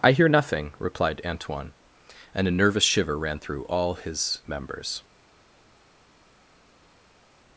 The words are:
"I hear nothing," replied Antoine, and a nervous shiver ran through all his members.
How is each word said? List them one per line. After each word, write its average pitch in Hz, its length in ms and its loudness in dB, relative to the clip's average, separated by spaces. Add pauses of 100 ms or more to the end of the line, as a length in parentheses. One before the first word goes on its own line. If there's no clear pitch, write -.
"I 127 100 8
hear 165 140 6
nothing," 78 520 2
replied 80 460 -2
Antoine, 73 480 -8 (600)
and 95 140 0
a 90 40 2
nervous 101 320 4
shiver 78 340 2
ran 76 220 -4
through 71 260 -6
all 90 300 0
his - 500 -6
members. - 560 -8 (2500)